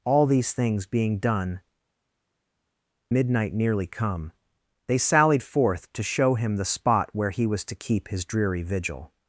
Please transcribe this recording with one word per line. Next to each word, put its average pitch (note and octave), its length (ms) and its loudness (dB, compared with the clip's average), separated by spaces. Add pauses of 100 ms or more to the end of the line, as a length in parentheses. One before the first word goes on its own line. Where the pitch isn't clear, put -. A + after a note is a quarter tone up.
All C#3+ 220 4
these C3+ 260 2
things A2 360 0
being A2 320 0
done, F#2+ 420 -2 (1500)
midnight B2 400 0
nearly G#2+ 320 0
come, F2 460 -6 (560)
they B2+ 100 0
sallied D3+ 460 4
forth G#2+ 480 0
to - 100 -6
show C3 320 0
him A2 220 -2
the G2 100 -2
spot - 460 0
where G#2 200 -2
he A#2 140 -2
was G#2+ 200 -4
to - 80 -10
keep - 340 -4
his F#2 160 -4
dreary G2 380 -2
vigil. E2+ 500 -6 (160)